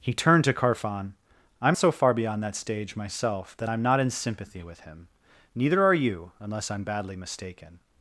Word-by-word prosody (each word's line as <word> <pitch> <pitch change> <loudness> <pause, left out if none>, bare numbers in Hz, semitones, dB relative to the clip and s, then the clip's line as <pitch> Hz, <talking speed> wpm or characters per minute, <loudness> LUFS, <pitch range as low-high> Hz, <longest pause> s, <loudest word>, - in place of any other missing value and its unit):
He 125 - -3
turned 165 +5 +6
to 135 -1 +4
Carfon. 105 -6 -2 0.5
"I'm 160 +4 +4
so 180 -6 +4
far 130 -4 +4
beyond 110 -2 -3
that 105 -1 -5
stage 105 -2 -6
myself 105 -1 -5
that 115 0 -4
I'm 115 0 -2
not 130 +2 +4
in 130 -1 +1
sympathy 100 -6 -7
with 85 0 -17
him. 80 +2 -20 0.5
Neither 150 +11 +3
are 190 0 +7
you, 100 - -1
unless 105 0 -6
I'm 100 -1 -6
badly 100 -2 -6
mistaken." 90 -2 -12
105 Hz, 185 wpm, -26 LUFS, 95-125 Hz, 0.5 s, are